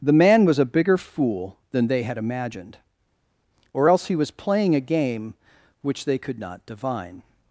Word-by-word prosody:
The 145 +2 +4
man 200 +7 +8
was 160 -5 +3
a 140 - +4
bigger 165 +9 +3
fool 105 - -4
than 125 -3 +1
they 130 +1 0
had 120 +1 -6
imagined, 115 -3 -7 0.9
or 145 +5 +4
else 180 +1 +4
he 185 - -1
was 150 -2 -1
playing 200 -4 0
a 140 - +2
game 125 -7 -3 0.5
which 140 -1 -5
they 140 -3 -1
could 130 -4 -9
not 90 -4 -12
divine. 110 -5 -8
130 Hz, 175 wpm, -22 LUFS, 115-160 Hz, 0.9 s, man